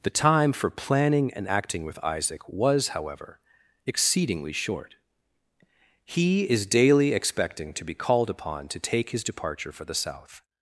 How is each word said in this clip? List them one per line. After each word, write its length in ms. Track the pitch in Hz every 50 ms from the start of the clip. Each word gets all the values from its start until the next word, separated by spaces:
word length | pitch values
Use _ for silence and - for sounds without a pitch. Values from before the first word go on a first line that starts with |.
| -
The 60 | -
time 420 | - - - 151 160 156 151 143
for 180 | 131 - - 92
planning 640 | - - - - 139 139 143 147 147 147 139 127 -
and 140 | - 98
acting 400 | 98 98 101 - - - 87 80
with 180 | 78 78 - -
Isaac 440 | 80 78 80 78 - 80 76 - -
was, 400 | - 92 117 139 143 143 131 -
however, 520 | - 85 76 76 71 - - - - _ _ _ _ _ _ _ _ _ _
exceedingly 680 | - - - - - - 185 175 135 92 78 73 78
short. 420 | 73 - - - 101 73 - - - _ _ _ _ _ _ _ _ _ _ _ _ _ _ _ _ _ _ _ _ _ _
He 440 | - - 170 170 180 190 196 202 -
is 180 | 120 107 98
daily 460 | 98 113 117 123 139 143 143 143 143
expecting 640 | 120 98 - - - - 90 82 - - 80 76 76
to 100 | - 82
be 100 | 82 82
called 360 | - - - 123 120 117 104
upon 380 | 92 - - 80 78 73 71 76
to 100 | - -
take 320 | - - - 117 117 -
his 140 | - 113 -
departure 480 | - - - - 80 76 - - 76
for 120 | 73 - 80
the 100 | 76 80
South. 480 | - - 85 69 73 - - - - _ _ _ _